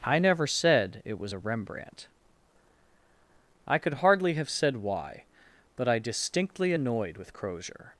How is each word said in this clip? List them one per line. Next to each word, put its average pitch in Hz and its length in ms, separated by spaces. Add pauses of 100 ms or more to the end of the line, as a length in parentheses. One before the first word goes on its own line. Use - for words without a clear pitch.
"I 143 160
never 175 280
said 127 580
it 107 140
was 98 140
a 98 60
Rembrandt." 104 680 (1600)
I 151 100
could 151 180
hardly 185 400
have 151 140
said 139 280
why, 98 460 (520)
but 123 120
I 117 120
distinctly 180 760
annoyed 117 460
with 90 160
Crozier. 85 680